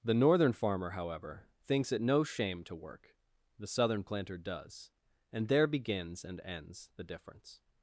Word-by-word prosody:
The 115 -1 +2
Northern 150 +3 +7
farmer, 100 -5 -2
however, 85 -4 -8 0.2
thinks 135 -2 +1
it - - 0
no 135 +6 +4
shame 95 - -3
to 85 - -11
work, 80 - -16 0.4
the 105 - -11
Southern 115 -2 +1
planter 100 -3 -6
does; 85 - -10 0.4
and 110 -1 -3
there 150 +3 +6
begins 100 - -4
and 90 -2 -10
ends 85 -5 -11
the - - -11
difference. - - -15
105 Hz, 160 wpm, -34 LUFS, 90-125 Hz, 0.4 s, Northern